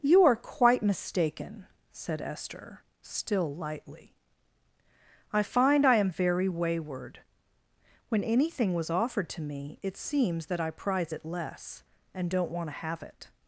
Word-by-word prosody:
"You 340 +7 +8
are 285 -8 +8
quite 240 +2 +4
mistaken," 195 0 -2 0.2
said - - -5
Esther, - - -9 0.2
still 180 -9 -2
lightly. 155 -2 -9 1.2
"I 210 0 +3
find 270 +7 +4
I 255 -3 +8
am 200 -3 +3
very 180 +2 +1
wayward. 165 -6 -3 0.9
When 215 -3 +1
anything 240 - +2
was 165 -1 -2
offered 205 +1 0
to 165 - -6
me, 145 -1 -8
it 195 -1 -5
seems 180 - -1
that 175 -2 -2
I 160 -1 -1
prize 175 -1 -2
it 155 - -7
less, 170 +2 -7 0.3
and 180 -2 -3
don't 180 -2 0
want 170 -1 -4
to 145 - -7
have 160 +1 -5
it." - - -16
180 Hz, 145 wpm, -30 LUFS, 165-225 Hz, 1.2 s, You